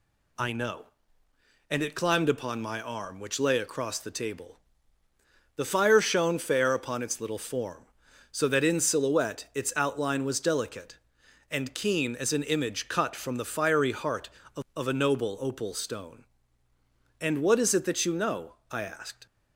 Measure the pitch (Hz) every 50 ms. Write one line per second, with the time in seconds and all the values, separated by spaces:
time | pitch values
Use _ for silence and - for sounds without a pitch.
0 | _ _ _ _ _ _ _ - 120 120 113 117 120 117 90 - - _ _ _
1 | _ _ _ _ _ _ _ _ _ _ _ _ _ _ 147 143 151 151 - -
2 | 175 175 170 170 165 143 131 123 131 123 120 113 113 110 110 110 113 123 117 110
3 | 101 92 92 95 104 104 - - 139 139 131 120 104 - - - 123 110 - -
4 | - 107 - - 120 110 101 87 87 87 - _ _ _ _ _ _ _ _ _
5 | _ _ _ _ _ _ _ _ _ _ _ - 135 - - 190 196 208 220 220
6 | - - - 180 170 170 170 160 - - 143 131 127 131 131 123 - 127 123 120
7 | 120 117 - - 110 107 107 104 - - 139 127 113 95 85 - - _ _ _
8 | _ _ - - - _ - - 151 135 135 135 143 160 170 165 151 - - 151
9 | 139 135 147 160 131 110 101 - - - _ 143 127 - - 151 143 143 - 143
10 | 143 139 139 139 135 135 131 - - 170 160 143 113 - - - - - - _
11 | _ _ _ _ _ - - _ _ _ 160 139 135 127 - - - 208 196 165
12 | 135 120 120 123 135 - 151 147 143 143 156 156 135 113 101 - - - - 180
13 | 156 120 - - - 135 127 120 113 - - 156 156 160 156 151 143 131 113 -
14 | - 151 120 98 - - - - - - _ 147 139 _ _ 156 127 131 131 135
15 | 143 139 139 123 120 107 98 - 135 135 127 - 117 98 90 - - - 120 104
16 | 92 82 - - - _ _ _ _ _ _ _ _ _ _ _ _ _ _ _
17 | _ _ _ _ 165 160 156 139 143 185 233 233 240 - 196 180 147 180 165 -
18 | - 175 165 170 208 226 123 92 82 - - _ _ _ - 117 104 95 80 -
19 | - - - _ - _ _ _ _ _ _